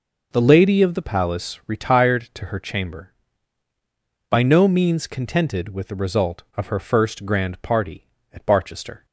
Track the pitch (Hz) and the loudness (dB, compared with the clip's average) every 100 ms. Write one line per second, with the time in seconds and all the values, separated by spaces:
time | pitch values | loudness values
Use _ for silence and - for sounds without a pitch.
0 | _ _ _ 123 120 156 190 196 190 175 | _ _ _ 0 6 6 6 4 2 0
1 | - 98 87 87 - - - 110 - 127 | -4 -2 -2 -4 -8 -14 -10 -10 2 4
2 | 127 123 117 - 95 95 - 104 90 82 | 4 0 -6 -14 -10 -10 -8 -6 -6 -10
3 | 92 _ _ _ _ _ _ _ _ _ | -18 _ _ _ _ _ _ _ _ _
4 | _ _ _ 117 127 160 196 180 180 165 | _ _ _ 0 4 4 4 2 0 -2
5 | - - 123 170 160 95 95 95 95 95 | -6 -10 -4 -2 -2 -4 -6 -10 -10 -6
6 | 95 104 90 85 _ - 101 101 - 113 | -2 0 -2 -4 _ -10 -6 -6 0 0
7 | 110 - 101 101 92 90 - 113 101 - | 0 -4 -4 -2 -2 -8 -2 -2 -2 -12
8 | _ _ _ - - 98 - - - - | _ _ _ -12 0 0 0 -14 -14 -16
9 | _ | _